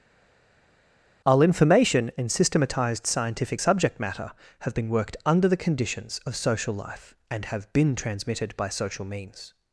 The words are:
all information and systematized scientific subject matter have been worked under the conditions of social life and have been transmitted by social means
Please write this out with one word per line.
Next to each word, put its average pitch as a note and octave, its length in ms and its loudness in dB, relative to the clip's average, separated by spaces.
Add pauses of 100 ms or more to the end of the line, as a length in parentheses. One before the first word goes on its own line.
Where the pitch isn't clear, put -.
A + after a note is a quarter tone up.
(1200)
all C3+ 160 6
information D#3+ 760 6
and B2 120 -2
systematized C3 800 0
scientific A#2 560 -4
subject F3+ 400 0
matter G2 320 -6 (300)
have B2 120 -6
been A2+ 160 -4
worked A2+ 360 -2
under F3+ 240 4
the F3+ 80 4
conditions B2 680 -4
of B2 120 -8
social A2+ 380 -2
life - 420 -12 (120)
and G#2+ 180 -8
have G#2 260 -10
been C#3+ 240 2
transmitted G#2+ 580 -6
by G2+ 140 -4
social G2+ 360 -6
means G2 480 -14 (200)